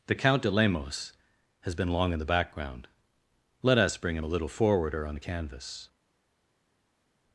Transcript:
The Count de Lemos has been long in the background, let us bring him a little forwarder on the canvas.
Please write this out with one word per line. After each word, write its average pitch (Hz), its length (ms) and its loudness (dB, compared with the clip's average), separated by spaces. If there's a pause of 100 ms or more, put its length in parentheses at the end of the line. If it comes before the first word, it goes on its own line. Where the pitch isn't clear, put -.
The 107 80 0
Count 135 260 2
de 110 80 0
Lemos 92 640 0 (460)
has 90 160 -6
been 87 140 -2
long 87 220 2
in 85 60 -2
the 78 80 -4
background, 76 640 -2 (720)
let 127 160 4
us 98 200 4
bring 85 180 -4
him 78 100 -4
a 78 60 -4
little 82 180 -2
forwarder 80 580 2
on 76 120 -6
the 73 60 -8
canvas. 80 720 -10 (1500)